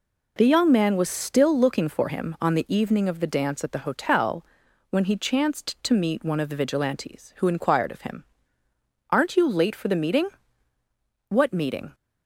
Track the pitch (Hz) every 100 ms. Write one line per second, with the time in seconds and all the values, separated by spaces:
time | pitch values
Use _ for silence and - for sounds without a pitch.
0 | _ _ _ - 240 311 349 233 208 190
1 | 180 - - 247 294 285 247 - 156 -
2 | - - 170 160 165 160 - 196 214 214
3 | 190 165 165 147 143 143 147 147 147 135
4 | - 233 113 - _ _ _ _ _ 190
5 | 190 208 - 254 302 285 - - - 226
6 | 165 160 160 151 147 143 135 143 139 139
7 | - - - - 185 170 - 143 95 -
8 | - - _ _ _ _ _ _ _ _
9 | _ 196 339 - 339 175 180 - 208 180
10 | 156 254 381 _ _ _ _ _ _ _
11 | _ _ _ 214 - 180 139 92 - _
12 | _ _